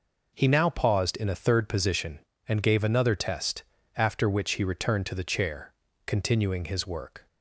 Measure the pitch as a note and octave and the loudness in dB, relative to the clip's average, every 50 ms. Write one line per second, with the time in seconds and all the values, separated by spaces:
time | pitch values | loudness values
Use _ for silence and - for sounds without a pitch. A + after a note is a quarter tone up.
0 | _ _ _ _ _ _ _ - C#3 C3 C#3 D3+ E3 E3+ - - - A#2+ G#2 G2 | _ _ _ _ _ _ _ 2 4 4 4 4 4 2 0 2 2 4 4 4
1 | F#2 F#2 - - A2 G2 F2+ - - - A#2 A#2 G#2+ - - G2+ F2 G2+ F2 - | 2 0 -2 -4 -4 -4 -4 0 2 2 2 2 2 0 -2 0 0 0 0 0
2 | - E2 D2+ - _ _ _ _ _ - A2 G#2+ G#2 A2 G#2+ G#2+ G#2 G#2+ A2+ B2 | -4 -8 -12 -14 _ _ _ _ _ -2 -2 0 4 4 2 4 2 2 2 2
3 | B2 A#2+ G#2 - - - F2 - - - - - - _ _ _ _ _ _ - | 2 2 0 0 -2 -6 -4 -4 -6 -6 -8 -8 -14 _ _ _ _ _ _ 0
4 | A2 G#2+ - - A#2+ G#2 G2 G2+ F#2+ - - - G2+ F#2 F2+ - - - A2+ G2+ | 0 0 2 0 0 2 2 0 -2 -2 -2 -2 -2 -2 -2 -2 0 0 0 0
5 | F#2 - F#2 F#2 F2 - - - G2 E2 D2 C#2+ - - _ _ _ _ _ _ | 0 -2 -4 -6 -4 -4 -2 -2 -2 -2 -4 -8 -14 -18 _ _ _ _ _ _
6 | _ - B2+ G#2 - - B2+ A2 G#2 F#2+ F#2 F2+ F2 - G2 F2+ - F#2 F2 D#2 | _ -2 -2 -2 0 0 0 2 2 0 0 -2 -4 -4 -4 -4 -4 -4 -6 -8
7 | B1 - _ - _ _ _ _ | -8 -10 _ -20 _ _ _ _